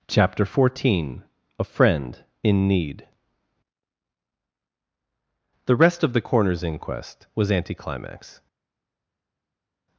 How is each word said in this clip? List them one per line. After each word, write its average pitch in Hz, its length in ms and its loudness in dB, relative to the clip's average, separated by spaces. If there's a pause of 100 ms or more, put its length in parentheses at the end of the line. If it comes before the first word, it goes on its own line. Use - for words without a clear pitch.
CHAPTER - 360 0
fourteen 98 800 0 (340)
A 107 60 -4
FRIEND 80 640 0 (180)
IN 98 240 4
NEED 90 400 -2 (2500)
The 123 100 2
rest 165 260 4
of 135 80 0
the 120 80 0
coroner's 95 440 0
inquest 76 720 -8
was 104 160 0
anticlimax. 73 920 -6 (1600)